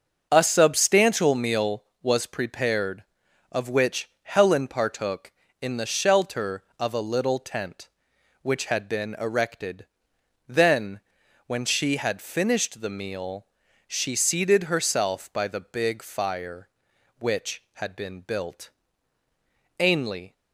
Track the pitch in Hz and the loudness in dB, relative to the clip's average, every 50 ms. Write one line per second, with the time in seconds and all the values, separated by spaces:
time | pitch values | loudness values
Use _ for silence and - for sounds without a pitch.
0 | _ _ _ _ _ _ 147 160 165 - - 175 160 156 143 - - - - 196 | _ _ _ _ _ _ 4 4 4 4 6 6 6 6 6 2 2 4 4 6
1 | 214 233 - - 175 147 135 123 120 117 113 110 107 104 104 110 _ _ _ _ | 4 4 2 4 2 2 2 2 0 0 0 0 0 0 -2 -6 _ _ _ _
2 | - 123 120 120 - - - - 127 113 - - 127 117 113 107 101 95 95 101 | 0 2 2 2 0 -6 -6 -6 -6 -6 -4 -4 -2 0 0 0 -2 -4 -6 -10
3 | _ _ _ _ _ _ _ _ _ _ - 127 127 123 123 135 127 123 - - | _ _ _ _ _ _ _ _ _ _ -6 -6 -4 0 2 2 2 2 0 -6
4 | - _ _ _ _ - - 196 202 196 170 139 135 123 - 127 113 110 - - | -10 _ _ _ _ -2 4 4 6 6 6 2 0 -4 -2 -2 -2 -2 -2 -4
5 | 110 98 95 90 - - _ _ _ _ _ _ - 127 127 120 113 - - - | -4 -4 -4 -6 -10 -20 _ _ _ _ _ _ -8 -6 -6 -6 -6 -4 -4 0
6 | - 196 196 196 185 - - 127 107 98 95 95 _ _ _ _ 120 117 117 117 | 4 4 4 4 4 0 -6 -6 -4 -4 -6 -8 _ _ _ _ -4 -2 -2 -4
7 | 107 107 117 127 127 131 131 127 _ - - 117 98 90 - - - _ _ _ | -4 -2 -2 0 0 0 -2 -2 _ -8 -6 -6 -6 -8 -12 -18 -20 _ _ _
8 | _ _ _ _ _ _ _ _ _ 131 135 131 - - 120 110 101 104 113 107 | _ _ _ _ _ _ _ _ _ -2 -2 -2 0 -2 -2 -2 -2 -4 -4 -4
9 | 107 107 107 - 110 113 113 120 117 - - _ 107 92 90 92 - _ _ _ | -4 -6 -6 -6 -6 -2 0 0 0 -2 -4 _ -10 -10 -10 -12 -18 _ _ _
10 | _ _ _ _ _ _ _ _ _ - 123 156 170 170 151 120 107 98 98 101 | _ _ _ _ _ _ _ _ _ -2 2 4 6 6 4 2 0 -8 -12 -14
11 | _ _ _ _ _ _ _ _ _ _ 120 123 123 - - - 151 143 143 135 | _ _ _ _ _ _ _ _ _ _ -4 -4 -2 -2 -2 0 2 0 0 0
12 | - 117 101 92 - - - 165 185 226 247 220 - - - 110 110 104 101 98 | 0 -2 -2 -2 -8 -6 -2 -2 0 2 0 0 0 -4 -6 -8 -8 -6 -6 -6
13 | 98 98 95 92 92 92 95 101 _ _ _ _ _ _ _ _ _ _ - - | -8 -8 -8 -8 -8 -8 -10 -12 _ _ _ _ _ _ _ _ _ _ -6 -6
14 | - 135 123 - - - - 170 190 175 202 202 180 156 170 165 - - - 123 | -4 -4 -2 -2 0 0 0 0 4 4 4 4 4 0 -2 0 0 0 0 0
15 | 98 95 95 92 - - _ 107 104 101 98 101 92 _ - 120 113 113 113 110 | 0 0 -2 -6 -10 -8 _ -4 -4 -2 -4 -8 -10 _ -4 -2 -2 -2 -2 -4
16 | - - - - 101 95 92 90 90 87 87 90 95 _ _ _ _ _ _ _ | -14 -10 -6 -4 -4 -4 -4 -6 -8 -10 -12 -14 -18 _ _ _ _ _ _ _
17 | _ _ _ _ 117 120 107 95 - - - - _ _ _ - 107 98 90 - | _ _ _ _ -2 -2 -2 -2 -4 -8 -12 -12 _ _ _ -10 -10 -10 -8 -10
18 | 101 95 92 92 90 - 113 104 90 85 - _ - - _ _ _ _ _ _ | -10 -10 -10 -14 -8 -6 -4 -4 -4 -6 -10 _ -20 -20 _ _ _ _ _ _
19 | _ _ _ _ _ _ _ _ _ _ _ _ _ _ _ - 175 185 175 156 | _ _ _ _ _ _ _ _ _ _ _ _ _ _ _ 2 2 2 4 2
20 | 131 110 98 90 90 95 _ _ _ _ | 0 -4 -8 -10 -12 -16 _ _ _ _